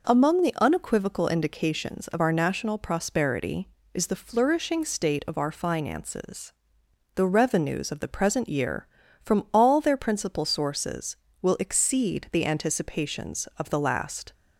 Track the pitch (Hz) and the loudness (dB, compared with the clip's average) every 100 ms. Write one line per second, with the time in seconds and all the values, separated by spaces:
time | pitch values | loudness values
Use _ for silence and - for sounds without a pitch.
0 | - 247 277 359 330 - 254 349 - 220 | 6 6 6 4 2 4 4 4 2 0
1 | 196 - 165 165 156 - 160 151 - - | 0 -2 0 0 -2 -2 -2 -2 -6 -10
2 | - 165 160 160 170 190 220 214 - 165 | -10 0 2 2 0 0 -4 -6 -4 -6
3 | - 165 143 120 - 175 190 _ _ 185 | -2 0 0 0 -4 -6 -8 _ _ -6
4 | 180 190 - 233 262 330 - 330 302 - | -4 -6 -4 0 2 0 -2 -4 -4 -2
5 | 156 147 - 160 147 - 175 165 131 78 | -2 -2 -4 -4 -6 -4 -2 -2 -4 -8
6 | - - - - - _ _ _ _ _ | -10 -12 -12 -14 -16 _ _ _ _ _
7 | _ - 190 202 254 185 139 131 - 147 | _ 0 4 4 4 4 2 -4 -6 -8
8 | - - 196 254 - 143 123 67 - _ | -8 0 2 2 -2 -2 -2 -4 -10 _
9 | _ _ - 208 - 214 240 294 294 277 | _ _ 0 0 4 6 6 6 2 0
10 | - 208 190 - 156 - 147 143 - - | 0 -2 -2 -4 -2 0 -2 -2 -6 -6
11 | - - _ _ 185 185 196 - - 262 | -10 -12 _ _ 0 2 0 0 2 2
12 | 220 156 - 170 160 151 160 - - - | 0 -2 -2 -2 0 0 -2 -2 -4 -4
13 | 147 - - - - - 151 151 143 127 | -4 -6 -8 -8 -10 -10 -4 0 0 -2
14 | - - - _ _ | -4 -10 -14 _ _